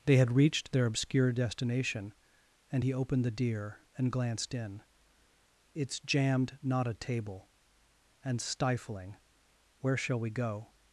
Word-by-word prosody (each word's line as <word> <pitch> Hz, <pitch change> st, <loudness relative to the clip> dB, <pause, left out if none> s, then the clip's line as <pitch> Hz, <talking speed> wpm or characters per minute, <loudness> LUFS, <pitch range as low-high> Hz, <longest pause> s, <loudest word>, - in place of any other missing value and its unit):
They 140 Hz, -3 st, +8 dB
had 125 Hz, -2 st, +6 dB
reached 145 Hz, +3 st, +5 dB
their 130 Hz, -3 st, +4 dB
obscure 125 Hz, +3 st, +2 dB
destination 120 Hz, -2 st, -1 dB, 0.6 s
and 130 Hz, -3 st, 0 dB
he 130 Hz, +2 st, +1 dB
opened 130 Hz, -1 st, 0 dB
the 125 Hz, -, 0 dB
deer 105 Hz, -3 st, -3 dB, 0.2 s
and 130 Hz, -2 st, +1 dB
glanced 120 Hz, 0 st, -2 dB
in. 110 Hz, -3 st, -8 dB, 0.9 s
"It's 140 Hz, -5 st, -3 dB
jammed 135 Hz, -3 st, +2 dB
not 130 Hz, -2 st, +1 dB
a 115 Hz, -, -2 dB
table. 105 Hz, -4 st, -6 dB, 0.7 s
And 125 Hz, -3 st, -2 dB
stifling! 105 Hz, -5 st, -3 dB, 0.6 s
Where 135 Hz, 0 st, +1 dB
shall 125 Hz, 0 st, 0 dB
we 115 Hz, 0 st, -3 dB
go? 110 Hz, -2 st, -5 dB
125 Hz, 135 wpm, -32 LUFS, 110-130 Hz, 0.9 s, They